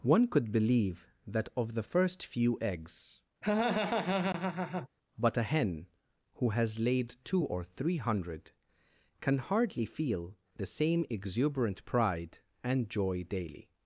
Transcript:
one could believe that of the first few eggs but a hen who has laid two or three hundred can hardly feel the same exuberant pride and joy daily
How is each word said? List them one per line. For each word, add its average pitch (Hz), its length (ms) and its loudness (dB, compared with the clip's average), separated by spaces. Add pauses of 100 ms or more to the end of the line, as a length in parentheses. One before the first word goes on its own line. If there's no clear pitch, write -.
one 196 240 6
could 120 240 2
believe 110 540 2 (220)
that 107 280 -2
of 113 200 -2
the 113 80 0
first 180 440 0
few 120 360 2
eggs 87 600 -8 (1900)
but 117 220 2
a 117 60 0
hen 101 420 0 (520)
who 117 120 2
has 110 300 0
laid 123 440 0
two 185 200 0
or 90 240 -2
three 170 320 -2
hundred 95 560 -4 (680)
can 135 200 2
hardly 185 460 0
feel 104 540 -4 (200)
the 101 100 -2
same 165 420 2
exuberant 110 760 0
pride 90 520 0 (240)
and 123 280 0
joy 92 320 0
daily 85 480 -6 (140)